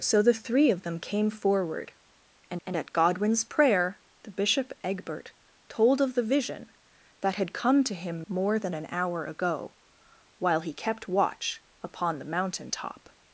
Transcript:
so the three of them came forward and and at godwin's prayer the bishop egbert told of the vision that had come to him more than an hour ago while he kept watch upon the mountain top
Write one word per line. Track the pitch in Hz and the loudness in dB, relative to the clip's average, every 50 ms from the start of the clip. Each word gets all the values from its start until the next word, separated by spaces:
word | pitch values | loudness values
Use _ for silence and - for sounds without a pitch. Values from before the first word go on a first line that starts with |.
so | - - - 208 | 0 4 2 6
the | 208 240 226 | 6 4 4
three | 226 - - 233 269 302 285 | 2 -2 0 4 4 6 4
of | 190 165 | 4 2
them | - 170 165 165 | -2 -6 -6 -6
came | - - - 208 214 214 | -6 -2 0 0 0 0
forward | 214 - - 196 196 196 180 160 156 - - - - _ _ _ _ _ _ _ _ _ _ _ | 0 0 0 2 2 2 0 -2 -4 -6 -8 -10 -16 _ _ _ _ _ _ _ _ _ _ _
and | - 175 _ | -8 -8 _
and | - 180 | -4 -4
at | 165 - - | -4 -4 -2
godwin's | - 170 165 175 175 185 208 214 226 226 - | 0 2 2 2 2 2 2 0 0 0 -2
prayer | _ - - 294 262 208 180 175 180 202 _ _ _ _ _ - | _ 2 4 4 6 6 4 2 0 -4 _ _ _ _ _ -18
the | 214 | -10
bishop | 180 - 202 208 - 277 254 - - _ | -4 -2 0 0 0 0 -2 -4 -10 _
egbert | - 185 196 180 175 170 151 - - - _ _ _ _ _ _ _ | -6 -6 -6 -4 -6 -8 -10 -10 -12 -16 _ _ _ _ _ _ _
told | _ - - 220 247 277 262 | _ 0 4 4 6 6 4
of | 277 262 254 | 2 2 2
the | 247 | -2
vision | 226 214 262 294 226 - 147 - - - _ _ _ _ _ _ _ _ _ _ | 0 2 0 0 0 -2 -8 -10 -12 -16 _ _ _ _ _ _ _ _ _ _
that | - 196 185 | -2 -2 0
had | 202 196 175 | 0 -4 -4
come | - - - 240 269 285 262 | -4 0 2 4 4 4 4
to | - 202 | 2 -2
him | 170 180 180 170 165 160 - | -6 -6 -6 -6 -6 -6 -4
more | 185 180 190 202 214 220 | -2 0 0 2 0 0
than | 220 185 175 | -2 -4 -4
an | 156 156 - | -6 -6 -6
hour | - 175 180 180 175 170 151 | -2 -2 -2 -2 -2 -4 -4
ago | - 160 - 185 175 165 - - - _ _ _ _ _ _ _ _ _ _ _ _ _ | -6 -4 -2 -2 -2 -2 -2 -6 -12 _ _ _ _ _ _ _ _ _ _ _ _ _
while | _ 180 180 165 160 | _ 0 2 2 2
he | 165 147 143 | 0 -4 -8
kept | - - 220 226 - - | -4 -4 -4 -4 -4 -4
watch | - 180 202 175 - - - - - - - _ _ _ _ - | 0 2 2 2 2 0 -6 -8 -8 -8 -10 _ _ _ _ -14
upon | 214 - - 175 170 160 139 | -14 -6 -2 -2 -2 -2 -4
the | - | -6
mountain | 147 160 180 190 185 - - - 104 | -4 -4 -2 -2 -2 -6 -8 -8 -8
top | - - - - - - _ - _ _ _ _ | -8 -8 -8 -10 -10 -12 _ -20 _ _ _ _